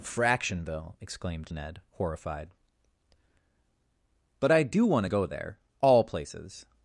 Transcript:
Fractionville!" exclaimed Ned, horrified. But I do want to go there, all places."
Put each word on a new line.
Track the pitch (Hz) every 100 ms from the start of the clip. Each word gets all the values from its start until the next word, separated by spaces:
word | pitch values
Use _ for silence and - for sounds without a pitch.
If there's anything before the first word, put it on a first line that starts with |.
Fractionville!" | - - 117 123 - 90 82 78 80 -
exclaimed | - - 90 82 80
Ned, | 78 76 82 _
horrified. | - 90 78 80 76 82 _ _ _ _ _ _ _ _ _ _ _ _ _ _ _ _ _ _ _
But | 135
I | 160
do | 135 202
want | 233 139
to | 92
go | 101 85
there, | 71 - - _ _
all | 139 123
places." | 104 87 71 80 85 - - _